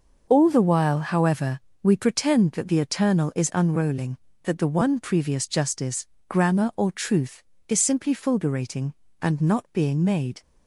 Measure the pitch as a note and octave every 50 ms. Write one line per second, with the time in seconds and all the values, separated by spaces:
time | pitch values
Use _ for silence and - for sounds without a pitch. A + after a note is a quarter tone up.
0 | _ _ _ _ _ _ B3+ C#4 D#4 E4+ D4 B3+ G3 F3 E3+ E3 D#3+ D3+ D3 D3+
1 | D#3 - E3+ E3+ E3 E3 D#3 - D3 C3 C3 C#3 _ - - _ - F#3+ G3+ F#3+
2 | - A#3+ - - - D4 D4+ B3 G3 D#3+ - D#3+ D#3 F3+ E3+ D#3 D3+ _ - -
3 | G#3 G#3 G3 E3+ D#3 D3+ - - E3+ - - F3+ F3 E3+ D#3 D#3+ D#3+ D3+ C#3 B2+
4 | C3 B2+ C3 _ - - - _ _ - E3 E3 E3+ D3 D3 E3+ A#3 C#4 C#4 B3
5 | - - G3 E3+ D3 D3 C#3 C3+ - - - E3 D3 C#3 - - C3+ C3 B2+ -
6 | - _ - - _ _ - F3+ F3+ F3 F3+ F#3+ G#3 A#3 _ - G#3 F#3+ - -
7 | - - A3 D#3+ C3 B2+ - - _ _ - - _ - A3+ - - - C4+ B3+
8 | - C#4+ C4+ - - C4+ B3+ G#3+ E3 D3 C3+ C3 B2+ - - C3+ C3 C#3+ - _
9 | - - - _ - E3+ D#3 C#3+ D#3 D#3+ G3+ A#3+ - _ _ F#3 D3+ C#3+ C#3 D3+
10 | E3+ G3 G3+ E3 C3+ B2+ - - _ _ _ _ _